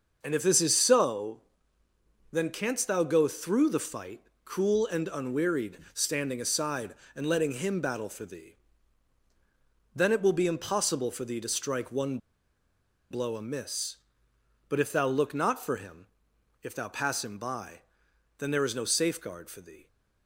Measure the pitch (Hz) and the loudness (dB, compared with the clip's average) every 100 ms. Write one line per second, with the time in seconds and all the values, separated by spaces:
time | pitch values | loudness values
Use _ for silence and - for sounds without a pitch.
0 | _ _ 143 151 170 - 160 - - 247 | _ _ -4 0 4 4 4 4 8 8
1 | 151 104 107 113 _ _ _ _ _ _ | 6 0 -6 -8 _ _ _ _ _ _
2 | _ _ _ 160 165 - 214 254 - 185 | _ _ _ -2 -2 -2 -2 0 0 2
3 | 156 160 147 - 165 220 302 165 - 117 | 4 6 4 0 0 4 4 2 -2 -8
4 | 92 110 _ _ - - 196 208 - 170 | -10 -14 _ _ -8 0 4 4 2 -2
5 | 160 147 127 131 175 160 104 - - - | -2 -4 -2 0 2 0 -2 -8 -14 -4
6 | - 143 139 123 117 - 151 139 107 - | -2 0 -2 -4 -2 -2 -2 -4 -6 -12
7 | - - 147 165 156 127 190 196 143 120 | -16 -6 0 2 2 0 -2 -2 -2 -4
8 | 104 - 104 87 80 _ _ _ _ _ | -6 -10 -12 -12 -16 _ _ _ _ _
9 | _ _ _ _ _ _ _ _ _ 135 | _ _ _ _ _ _ _ _ _ 0
10 | 190 220 190 170 175 165 - 202 - 147 | 2 4 4 4 2 0 -2 0 0 0
11 | 123 - 120 117 110 - - 127 123 127 | -2 -4 -6 -4 -4 -4 -2 -4 -2 -2
12 | 139 127 _ _ _ _ _ _ _ _ | -2 -4 _ _ _ _ _ _ _ _
13 | _ 120 120 113 110 139 104 - - - | _ -4 -4 -4 -6 -8 -6 -6 -6 -10
14 | _ _ _ _ _ _ _ 143 143 156 | _ _ _ _ _ _ _ 0 2 2
15 | 135 135 139 143 180 254 - 117 98 85 | 2 2 2 2 0 0 -2 -4 -6 -18
16 | 92 _ _ _ _ _ 123 - 107 - | -20 _ _ _ _ _ -10 -8 -8 -2
17 | 143 127 113 101 120 127 90 85 _ _ | -2 -2 -6 -8 -6 -6 -10 -18 _ _
18 | _ _ _ _ 143 143 135 120 110 - | _ _ _ _ -2 0 0 -2 -2 2
19 | 165 160 - 87 85 - 85 78 _ _ | 2 0 -10 -12 -14 -16 -18 -20 _ _
20 | _ _ | _ _